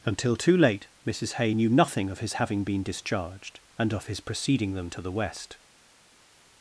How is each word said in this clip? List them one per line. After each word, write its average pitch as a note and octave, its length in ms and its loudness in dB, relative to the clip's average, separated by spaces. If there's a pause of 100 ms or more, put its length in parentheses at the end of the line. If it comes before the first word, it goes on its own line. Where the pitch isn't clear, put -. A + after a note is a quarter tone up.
Until A#2+ 320 0
too F3 220 4
late, A#2+ 320 4 (160)
Missus - 280 -4
Hay A2+ 200 2
knew A2+ 160 4
nothing A2+ 420 4
of F#2+ 100 -8
his G#2+ 140 -6
having G#2+ 300 -2
been G2 200 -2
discharged F#2+ 760 -6 (180)
and A2 160 0
of G2+ 140 -6
his G#2 140 -6
preceding A2 520 0
them F2+ 180 -6
to - 100 -10
the F2+ 100 -6
West. - 460 -6 (1040)